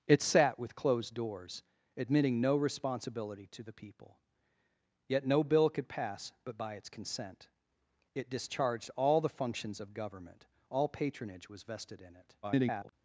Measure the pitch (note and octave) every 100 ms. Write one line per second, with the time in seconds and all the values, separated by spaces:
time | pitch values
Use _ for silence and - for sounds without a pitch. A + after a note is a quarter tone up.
0 | - D3 - F3 C#3+ A2+ A#2+ - D3 A#2+
1 | A2 A#2 A2+ G2 F2+ - _ _ _ -
2 | A#2+ D3 C#3 A#2+ B2+ C#3+ D3 - C3+ B2
3 | - A#2 G#2 G2+ G2 - A2 - G#2+ -
4 | - _ _ _ _ _ _ _ _ _
5 | _ C3 C3+ C#3+ D3 D#3 D#3 - C3 -
6 | A#2 G2+ - _ - A2 A2 G#2 - -
7 | G2 - G2 - - _ _ _ _ _
8 | _ C#3 B2 B2+ - - C3 A#2 - -
9 | C3+ D#3 D#3 - B2 A2 G#2+ G2+ G2+ G#2+
10 | G#2+ F#2+ F2 F2+ - _ _ C3 D3 -
11 | D3 - A2 F2+ - G2+ - G#2+ - F#2
12 | F2+ F2 _ _ G#2 C3 B2 G#2+ G2+ _